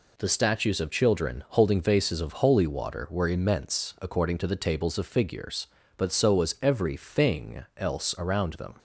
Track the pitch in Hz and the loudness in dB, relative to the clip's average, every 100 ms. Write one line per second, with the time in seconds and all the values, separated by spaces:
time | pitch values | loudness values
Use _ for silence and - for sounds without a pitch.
0 | _ _ 98 - 110 110 107 92 80 - | _ _ -2 2 2 2 0 0 -2 2
1 | 127 98 73 62 - - 104 98 95 101 | 2 2 -2 -6 -2 4 4 4 4 2
2 | - 82 78 - 131 123 80 71 - - | 2 -4 -4 0 4 4 2 -2 -6 -8
3 | - 85 85 90 92 90 69 - - - | -6 -2 0 0 0 0 -2 -6 -6 -10
4 | 92 90 85 87 90 98 - 80 82 90 | -6 -2 -2 -2 -2 -2 -2 -2 -2 -4
5 | 92 131 107 - - - - _ _ - | -2 -2 -2 -6 -10 -10 -12 _ _ -4
6 | 92 - 110 95 82 - 135 127 85 - | -2 2 4 4 2 0 0 0 -2 -4
7 | - - 143 76 55 - - - 95 67 | -4 2 2 0 -8 -14 -16 -6 -4 -2
8 | - - 87 98 90 73 50 - | -4 -4 -2 0 -2 -6 -14 -14